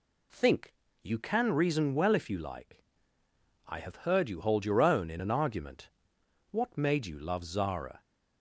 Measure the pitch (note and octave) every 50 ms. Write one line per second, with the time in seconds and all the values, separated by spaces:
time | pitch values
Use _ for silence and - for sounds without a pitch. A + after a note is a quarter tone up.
0 | _ _ _ _ _ _ - - - B3 - - - - _ _ _ _ _ _
1 | _ F#2 A2+ A2 - - G3+ A3+ A#3+ A#3 E3 C#3+ F3 F3+ D3+ D#3 D#3 C#3+ C3 C#3+
2 | F3 G#3+ G#3+ C3+ - - G2+ F2 D2+ C#2 B1+ B1+ - _ - - _ _ _ _
3 | _ _ _ _ _ _ _ _ _ _ _ _ _ - - D#2+ - F2+ - -
4 | - E3+ F#3 F#3+ F3 A#2 F#2+ D#2+ - A2 A2 G#2+ G2 G#2 G2+ A2 D3 F3 E3 G#2+
5 | E2+ D#2+ E2 E2 F#2 G2+ A#2 C#3 D#3 C#3 G#2 E2+ C#2+ C#2 C2 - - - _ _
6 | _ _ _ _ _ _ _ _ _ _ - G#3+ B3 - - D3 D3 C#3+ D3 D3
7 | B2 F2+ D2+ C#2+ C#2+ E2 F2+ F2+ E2+ D#2+ E2+ G2+ G2 G2 F#2 E2+ C#2 B1+ - -
8 | _ _ _ _ _ _ _ _